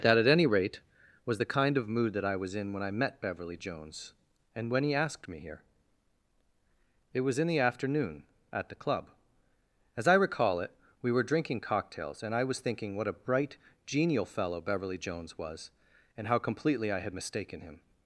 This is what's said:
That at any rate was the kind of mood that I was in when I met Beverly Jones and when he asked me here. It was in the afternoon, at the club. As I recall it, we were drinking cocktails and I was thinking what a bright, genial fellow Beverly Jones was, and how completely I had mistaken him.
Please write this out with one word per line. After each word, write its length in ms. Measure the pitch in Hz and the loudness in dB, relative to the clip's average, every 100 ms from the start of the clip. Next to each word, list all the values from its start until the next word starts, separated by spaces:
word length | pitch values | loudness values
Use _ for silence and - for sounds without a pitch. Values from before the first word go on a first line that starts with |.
That 160 | 117 113 | 6 6
at 100 | 113 | 6
any 200 | 160 156 | 6 6
rate 340 | 101 92 - _ _ - _ - | 4 2 -4 _ _ -20 _ -4
was 120 | 107 | -2
the 80 | |
kind 320 | - 143 139 139 | 0 2 2 2
of 120 | 107 | 0
mood 240 | 117 113 | 0 2
that 100 | 98 | 0
I 140 | 98 95 | -2 -2
was 180 | 95 | -4
in 160 | 101 101 | -4 -4
when 120 | 98 | -4
I 80 | 98 | -4
met 300 | 101 135 - | -2 -2 -2
Beverly 360 | 101 85 85 87 | -6 -6 -10 -8
Jones 560 | 98 82 78 - - _ _ _ _ | -8 -10 -12 -14 -16 _ _ _ _
and 160 | 110 117 | -8 -2
when 140 | 127 | 0
he 100 | 147 | 2
asked 320 | 143 156 - - | 0 0 -4 -12
me 120 | 80 | -12
here. 220 | 80 82 _ _ _ _ _ _ _ _ _ _ _ _ _ _ _ | -12 -14 _ _ _ _ _ _ _ _ _ _ _ _ _ _ _
It 80 | 131 | -2
was 160 | 135 123 | 0 2
in 100 | 165 | 2
the 120 | 160 | 4
afternoon, 640 | 123 - 135 151 107 73 - _ _ | 2 2 0 0 0 -4 -16 _ _
at 160 | - - | -6 -6
the 100 | - | -6
club. 300 | - 107 78 _ _ _ _ _ _ _ _ - | -2 -2 -4 _ _ _ _ _ _ _ _ 0
As 100 | 113 | 6
I 60 | |
recall 480 | 190 185 - 110 87 | 6 4 2 2 2
it, 100 | 92 _ _ _ | -4 _ _ _
we 100 | 123 | 0
were 160 | 120 120 | 2 2
drinking 320 | 156 151 117 | 0 0 -4
cocktails 640 | - 104 - - 73 73 | 0 -2 -2 -8 -8 -6
and 100 | 110 | -4
I 120 | 117 | -2
was 160 | 131 127 | 0 -2
thinking 340 | 123 107 107 | -2 -4 -6
what 140 | 98 104 | -4 -4
a 40 | |
bright, 440 | - - 131 143 - - _ | -4 0 0 0 -8 -20 _
genial 400 | - 139 170 135 | -4 2 4 2
fellow 360 | - - 90 85 | 0 -2 -2 -2
Beverly 360 | 87 98 95 92 | -2 -2 -2 -6
Jones 400 | 98 85 82 - | -6 -6 -8 -8
was, 320 | 80 80 - _ _ _ _ | -8 -10 -14 _ _ _ _
and 120 | - 107 | -10 -2
how 120 | 120 | 0
completely 540 | - 110 151 131 110 | 0 -2 0 0 0
I 60 | 95 | -2
had 160 | 98 | -4
mistaken 480 | 92 - 110 92 80 | -8 -6 -6 -8 -12
him. 200 | 80 76 _ _ | -14 -18 _ _